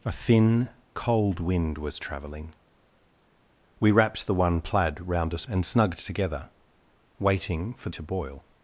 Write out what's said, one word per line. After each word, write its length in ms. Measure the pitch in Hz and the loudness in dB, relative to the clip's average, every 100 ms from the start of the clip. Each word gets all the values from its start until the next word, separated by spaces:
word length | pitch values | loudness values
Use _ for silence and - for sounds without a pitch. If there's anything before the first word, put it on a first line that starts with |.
A 80 | - | -6
thin, 560 | - - 113 110 117 120 - _ | -4 4 6 6 4 0 -8 _
cold 440 | - - 117 101 85 | -6 0 2 2 0
wind 380 | 85 90 80 73 | 0 0 0 -2
was 220 | 76 - | -6 -6
travelling. 560 | - 71 73 76 80 _ _ _ _ _ _ _ _ _ _ _ _ _ | -8 -8 -10 -10 -12 _ _ _ _ _ _ _ _ _ _ _ _ _
We 120 | 107 | 4
wrapped 340 | 107 - - | 6 4 -2
the 80 | - | -2
one 260 | 92 87 85 | 2 2 2
plaid 400 | - 104 85 76 | 0 0 0 -2
round 320 | 90 87 82 | -4 -2 0
us 140 | 82 - | -4 -2
and 160 | 95 | -2
snugged 400 | 90 120 104 87 | 2 2 2 -2
together, 460 | - 92 95 71 - _ _ _ _ _ _ _ | -8 -4 -4 -4 -10 _ _ _ _ _ _ _
waiting 540 | 98 95 - 80 101 | 0 0 0 -4 -4
for 160 | 123 101 | -6 -8
to 160 | - | -8
boil. 400 | 80 92 69 69 _ _ | -6 -6 -6 -10 _ _